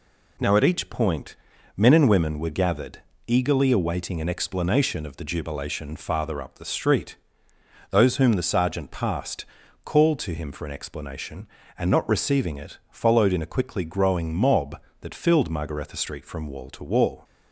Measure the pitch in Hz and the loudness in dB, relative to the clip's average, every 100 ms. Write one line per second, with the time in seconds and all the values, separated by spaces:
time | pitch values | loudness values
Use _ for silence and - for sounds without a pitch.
0 | _ _ _ _ 117 101 147 175 - - | _ _ _ _ 2 4 4 0 -6 0
1 | 107 78 - - _ _ - - 113 160 | 0 0 -6 -18 _ _ -16 4 6 8
2 | 135 98 80 76 80 73 90 76 69 - | 6 4 4 -2 -4 0 0 0 -8 -12
3 | _ _ - 120 127 135 135 113 80 87 | _ _ 0 0 2 2 2 2 2 -2
4 | - 85 80 85 - 92 87 117 - 82 | -4 -4 -2 -4 -4 -2 2 2 0 -4
5 | 76 - 78 85 76 73 73 - 73 78 | -8 -10 -6 -4 -4 -6 -6 -8 -8 -10
6 | - 80 78 73 67 _ - - 147 127 | -4 -4 -2 -6 -8 _ -10 -4 2 2
7 | - - _ _ _ _ _ - - 98 | 0 -18 _ _ _ _ _ -20 0 4
8 | 123 - 131 98 - 95 90 82 73 - | 4 6 4 4 2 0 0 -2 -10 -4
9 | 113 80 - - - - - _ - 151 | -4 -4 -6 -14 -14 -20 -20 _ 0 4
10 | 156 151 - 85 76 - 76 69 - 80 | 4 2 -4 -6 -6 -8 -8 -8 -10 -10
11 | 71 69 - 82 107 - - - 90 139 | -10 -10 -12 -12 -14 -20 -20 -4 2 2
12 | - 104 - 139 92 73 73 - _ - | 2 0 2 0 0 -6 -12 -18 _ 0
13 | 113 117 101 90 78 - - 101 82 98 | 2 4 4 2 -2 -4 -4 -4 -4 0
14 | 95 90 82 82 131 107 71 73 _ _ | 2 2 -2 0 2 2 0 -12 _ _
15 | 82 - - 170 101 80 73 73 71 - | -14 -4 2 2 2 -4 -4 -6 -6 -8
16 | - 73 - 80 76 67 64 - 76 113 | -8 -8 -10 -8 -8 -8 -12 -14 -2 0
17 | 107 67 _ _ _ | 0 -2 _ _ _